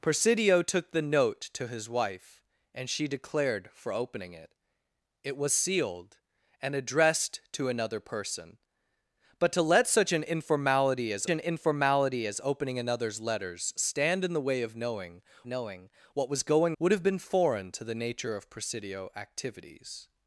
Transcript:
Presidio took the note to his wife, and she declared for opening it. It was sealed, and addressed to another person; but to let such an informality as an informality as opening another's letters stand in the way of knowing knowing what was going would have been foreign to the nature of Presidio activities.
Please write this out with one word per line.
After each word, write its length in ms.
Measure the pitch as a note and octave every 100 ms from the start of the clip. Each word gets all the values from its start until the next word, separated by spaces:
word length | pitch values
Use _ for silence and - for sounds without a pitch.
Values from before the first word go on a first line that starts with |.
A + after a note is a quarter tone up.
Presidio 600 | - D3+ A3 A3+ G#3+ F3+
took 300 | E3+ F#3 -
the 80 | E3
note 400 | D3 D3 A#2+ - -
to 140 | - A#2+
his 200 | A#2 A2
wife, 560 | A#2 G#2+ F#2 - - _ _ _
and 160 | B2 C3
she 180 | - D3+
declared 640 | C3+ - D3+ C#3 G#2 F#2
for 220 | - -
opening 400 | G#2 B2+ - F2+
it. 220 | E2+ D#2+ _ _ _ _ _ _ _
It 140 | C3+ C#3
was 160 | C#3+
sealed, 640 | - F3+ F#3+ A#2+ F2 F2 _ _ _ _ _
and 140 | C#3
addressed 680 | C#3 B2 C3+ D#3+ D#3 - - _
to 180 | - C3
another 300 | A#2+ A2 A2
person; 580 | - A2 G2 - E2 G#2+ _ _ _ _ _ _ _ _
but 160 | F3
to 80 | F3+
let 260 | D#3+ F#3 B3
such 240 | - F#3+
an 120 | E3
informality 920 | D#3 E3 - D3 C#3 C3+ C3+ B2+ A#2
as 140 | G2+ -
an 120 | D#3
informality 880 | E3+ E3 D#3+ D3 C#3 C#3 C3+ B2+ G#2+
as 140 | G#2
opening 380 | C#3 C#3 C3+ B2+
another's 400 | A#2+ A#2+ A2+ G#2
letters 520 | A2+ A2 F#2 F2 - -
stand 480 | - - D3+ F#3+
in 100 | F#3
the 60 | E3
way 200 | C#3 C3
of 120 | A#2
knowing 480 | A2+ A#2+ G#2+ F2 F2 _ -
knowing 460 | A#2+ B2+ A2+ F#2 F#2+ _ _
what 160 | C#3+ C3
was 140 | C#3
going 320 | - D3+ E3+ D#3
would 140 | F3
have 140 | G3+
been 140 | F3+ F#3+
foreign 520 | - F#3+ E3 G#2+ F#2
to 140 | -
the 100 | A2+
nature 400 | A2+ A#2 A#2+ A#2
of 160 | G#2 -
Presidio 600 | - - A#2 G2+ F#2+ F#2+
activities. 920 | G#2 G#2 - C3 F#2 F2 D2+ - - - _